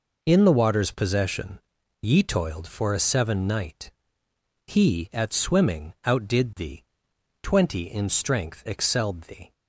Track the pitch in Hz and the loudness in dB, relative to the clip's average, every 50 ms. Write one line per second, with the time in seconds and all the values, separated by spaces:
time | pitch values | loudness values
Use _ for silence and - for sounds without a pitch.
0 | _ _ _ _ _ 156 170 185 208 196 156 120 113 110 104 107 98 - - - | _ _ _ _ _ 4 6 6 8 6 6 6 4 4 2 2 0 -2 -2 -2
1 | 107 90 95 101 98 92 - - - - 95 - _ _ _ _ _ _ _ _ | -2 0 0 0 0 -2 -4 -8 -8 -10 -14 -18 _ _ _ _ _ _ _ _
2 | - 104 131 196 202 - - 95 82 80 76 85 82 - - - 113 104 104 101 | 0 2 4 4 2 2 -2 -2 -2 -4 -8 -10 -12 -14 -8 -4 -2 -2 0 0
3 | - - - 131 120 110 107 95 95 98 107 110 92 80 _ _ - - _ _ | 0 0 0 0 0 0 0 0 0 -2 -2 -4 -4 -8 _ _ -18 -18 _ _
4 | _ _ _ _ _ _ _ _ _ _ _ _ _ - - 208 208 151 90 85 | _ _ _ _ _ _ _ _ _ _ _ _ _ -2 2 4 4 4 2 0
5 | 82 - - 117 113 - - - - - 170 190 185 110 85 76 76 82 - _ | -6 -6 -4 -4 -4 -2 -2 -4 0 2 2 2 2 2 0 -4 -10 -14 -18 _
6 | - 120 123 127 104 101 120 123 127 117 104 - 107 87 82 - _ _ _ _ | -2 0 0 0 0 0 0 0 0 -2 -4 -10 -10 -10 -10 -14 _ _ _ _
7 | _ _ _ _ _ _ _ _ - - 202 196 180 151 - 95 85 - - 104 | _ _ _ _ _ _ _ _ -4 0 2 2 2 2 0 -6 -6 -4 -4 -4
8 | 101 95 - - - - 139 113 82 80 - - - 113 101 - - - - 127 | -2 0 -2 -2 0 -2 -2 -2 -2 -6 -12 -12 -10 -10 -6 -4 -2 -2 0 0
9 | 113 104 92 85 82 - 101 - 82 _ _ _ _ | -2 -2 -6 -8 -12 -16 -18 -20 -20 _ _ _ _